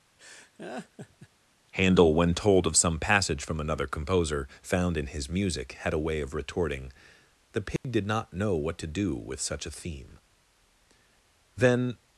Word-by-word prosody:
Handel, 95 -4 +6
when 85 +1 +4
told 95 -2 +4
of 80 +1 +1
some 85 -3 +6
passage 90 -5 +3
from 80 -2 -5
another 75 0 -3
composer 75 -3 -1 0.2
found 90 -3 0
in 75 -1 -3
his 70 -3 -8
music 90 -3 -3
had - - -2
a - - 0
way 80 0 -2
of 70 -2 -8
retorting: 65 -3 -4 0.6
"The - - -2
pig 135 - -7
did 110 -4 -1
not 110 +1 -3
know 100 +4 -1
what 80 +3 -4
to 80 - -7
do 100 +6 -2
with - - -10
such - - -4
a - - -10
theme." 75 -8 -13 1.4
Then 125 -2 +3
85 Hz, 155 wpm, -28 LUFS, 75-100 Hz, 1.4 s, Handel